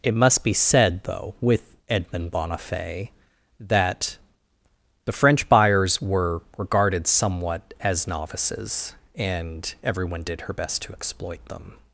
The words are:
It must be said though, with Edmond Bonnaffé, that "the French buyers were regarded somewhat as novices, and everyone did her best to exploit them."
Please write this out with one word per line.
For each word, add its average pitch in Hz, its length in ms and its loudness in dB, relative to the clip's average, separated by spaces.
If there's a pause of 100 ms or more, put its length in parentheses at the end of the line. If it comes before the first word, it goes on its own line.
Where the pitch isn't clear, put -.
It 120 120 2
must 127 280 4
be 110 100 2
said 101 500 4
though, - 380 -8
with 117 340 2 (140)
Edmond 87 420 -4
Bonnaffé, 85 760 -6 (500)
that 98 580 0 (880)
"the - 60 -2
French 143 380 4
buyers 101 520 6
were 90 400 0 (160)
regarded 98 480 0
somewhat 87 760 -2
as 92 280 -2
novices, - 840 -6 (220)
and 82 580 -6 (100)
everyone 87 400 -4
did 82 180 -8
her - 120 -8
best - 320 -6
to - 80 -14
exploit - 540 -10
them." - 340 -14 (140)